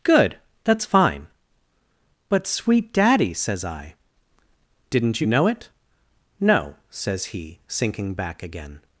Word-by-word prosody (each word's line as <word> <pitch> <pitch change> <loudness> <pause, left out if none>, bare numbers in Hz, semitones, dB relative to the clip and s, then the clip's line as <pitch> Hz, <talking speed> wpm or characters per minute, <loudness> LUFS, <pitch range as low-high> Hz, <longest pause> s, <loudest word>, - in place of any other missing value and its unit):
"Good! 320 -3 +5 0.3
That's 225 -1 +2
fine!" 180 - +3 1.0
"But 195 -1 +1
sweet 230 -1 +1
daddy!" 230 +7 +4
says 100 -4 -3
I. 80 -2 -10 0.9
"Didn't 115 -3 0
you - - +1
know 130 - +4
it?" 235 +2 -3 0.7
"No," 200 - +2
says 95 -1 -4
he, 85 -5 -11
sinking 105 -4 -3
back 90 -3 -8
again. 75 -4 -13
110 Hz, 120 wpm, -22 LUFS, -, 1.0 s, Good